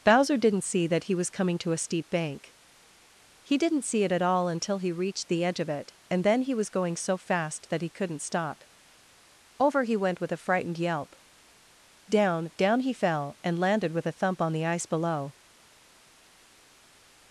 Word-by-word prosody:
Bowser 270 +8 +7
didn't 220 -7 +3
see 175 -4 +1
that 165 -2 +1
he 195 - 0
was 180 -1 0
coming 180 -3 -1
to 170 -1 -1
a - - -1
steep 160 0 -2
bank. 160 -6 -4 0.9
He 285 - +2
didn't 320 -3 +2
see 220 -2 +2
it 185 - 0
at 180 0 +2
all 180 0 +3
until 175 +4 -2
he 185 -1 -1
reached 185 +3 -3
the 175 -1 0
edge 180 0 -1
of 170 - -2
it, 150 - -6 0.2
and 180 0 +1
then 215 +5 +5
he 260 0 -1
was 215 -3 -2
going 180 -3 -1
so 190 +1 0
fast 170 -5 -3
that 170 -1 -2
he 170 - -4
couldn't 160 -4 -5
stop. - - -4 0.9
Over 275 +1 +4
he 230 -2 +1
went 185 -3 -1
with 170 - -4
a 175 - -2
frightened 180 -1 -1
yelp! 170 -4 -3 0.9
Down, 175 -7 +2
down 210 +6 +4
he 260 -1 -1
fell, 160 -10 -1
and 175 -1 -1
landed 185 -2 +2
with 165 0 -3
a 165 - -1
thump 185 +2 -1
on 165 -1 +1
the 160 +1 -1
ice 170 0 0
below. 160 -4 -2
180 Hz, 190 wpm, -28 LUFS, 165-200 Hz, 0.9 s, Bowser